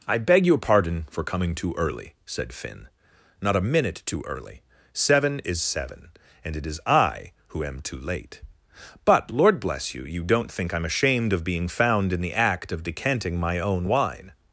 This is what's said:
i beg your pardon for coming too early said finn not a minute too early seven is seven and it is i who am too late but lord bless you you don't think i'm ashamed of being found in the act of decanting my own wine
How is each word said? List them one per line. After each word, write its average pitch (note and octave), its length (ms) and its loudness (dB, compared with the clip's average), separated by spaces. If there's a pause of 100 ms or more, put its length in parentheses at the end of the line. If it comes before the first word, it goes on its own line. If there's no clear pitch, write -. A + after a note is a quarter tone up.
i G#2+ 100 0
beg F3 280 6
your E3+ 120 6
pardon E2+ 520 4
for E2 140 -6
coming F2+ 300 -2
too E2+ 240 -2
early C2 380 -4 (100)
said - 280 -8
finn G#1+ 340 -12 (540)
not G2 140 2
a F#2 60 4
minute A#2 440 0
too - 200 -4
early B1 360 -10 (320)
seven C#3+ 480 2
is F2 200 -4
seven - 480 -6 (340)
and D#2 120 -6
it D2 100 -6
is D#2 200 -8
i F2 480 2 (160)
who D#2 140 -6
am C#2 180 -8
too C2 180 -10
late D2 420 -8 (640)
but - 240 6
lord D#3+ 300 4
bless D#2+ 340 -4
you B1+ 100 -10
you E2 200 -6
don't F2 280 2
think F2 220 -4
i'm E2 120 -2
ashamed A#2 480 2
of E2 100 0
being F2 240 -2
found G#2 440 2
in F2 100 0
the F2+ 120 -4
act G#2 380 -2
of E2 120 -6
decanting F2 560 -2
my F2 200 0
own F2+ 300 0
wine G#2+ 460 -2 (200)